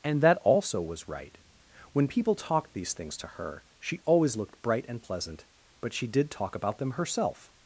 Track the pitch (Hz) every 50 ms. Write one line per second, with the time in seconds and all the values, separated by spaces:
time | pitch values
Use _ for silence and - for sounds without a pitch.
0 | - 147 151 147 147 160 180 185 - 101 131 202 - - - 98 85 80 82 80
1 | - - 73 69 65 - - - - - - - - - - - - - - 139
2 | 143 139 - 240 226 226 202 - - - 165 156 - - - 101 90 - - -
3 | 85 78 - - - - - - 87 78 73 - - _ _ _ - - 165 -
4 | _ 156 165 170 160 143 110 107 104 - - _ - 117 110 120 - - 120 113
5 | - - 95 87 85 82 80 - - _ _ _ _ _ _ _ - 117 - -
6 | 127 113 107 139 147 147 - - 101 92 - - - 101 110 - 139 131 120 -
7 | 170 - - 233 214 - - - - - _ _ _